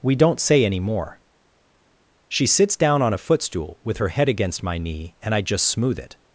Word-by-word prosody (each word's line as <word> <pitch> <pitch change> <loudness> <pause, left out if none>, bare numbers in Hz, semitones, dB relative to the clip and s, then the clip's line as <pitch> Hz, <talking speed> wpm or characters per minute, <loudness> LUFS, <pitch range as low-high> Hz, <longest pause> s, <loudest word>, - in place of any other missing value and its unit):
We 130 +1 +1
don't 160 +4 +4
say 140 -5 +5
any 95 -3 -1
more; 100 0 -5 1.1
she - - 0
sits 200 +1 +5
down 145 -4 +3
on 115 -4 +1
a - - -2
footstool 95 - -2
with - - -5
her - - -1
head 145 0 0
against 100 -9 -2
my 90 -2 -4
knee, 85 0 -9
and 110 -1 -3
I 105 - +1
just 100 0 0
smooth 120 +2 0
it. - - -18
110 Hz, 210 wpm, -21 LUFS, 95-140 Hz, 1.1 s, say